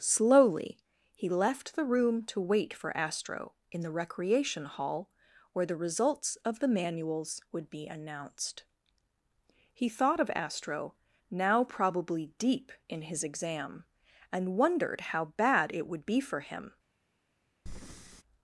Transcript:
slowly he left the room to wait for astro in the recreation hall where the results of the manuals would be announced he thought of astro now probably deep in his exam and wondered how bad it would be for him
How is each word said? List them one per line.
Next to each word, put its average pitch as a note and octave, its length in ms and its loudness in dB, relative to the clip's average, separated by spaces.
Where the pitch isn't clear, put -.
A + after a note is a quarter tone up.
slowly A#3 760 6
he - 160 -4
left F#3+ 460 0
the D#4+ 80 0
room A#3+ 400 2
to A3 180 -4
wait G3 320 0
for - 240 -6
astro - 560 -6
in F3 100 -6
the E3 100 -4
recreation F3 760 0
hall D3 460 -6
where F3+ 140 0
the F3 80 -2
results F3 640 0
of A3+ 200 -4
the C#4+ 100 0
manuals E3 720 0
would D#3+ 180 -6
be D3+ 160 -10
announced D3+ 800 -10
he A#3+ 180 -2
thought C#4+ 300 2
of C#4+ 120 2
astro D3+ 640 -4
now G3 360 4
probably E3+ 760 -2
deep B3 320 0
in D#3+ 140 -6
his D#3 200 -6
exam D#3+ 600 -6
and F#3 260 0
wondered D#4+ 440 2
how D#3+ 240 -2
bad F#3+ 460 2
it D#3+ 140 -4
would E3 220 -8
be A3+ 120 2
for A3 200 -2
him - 340 -10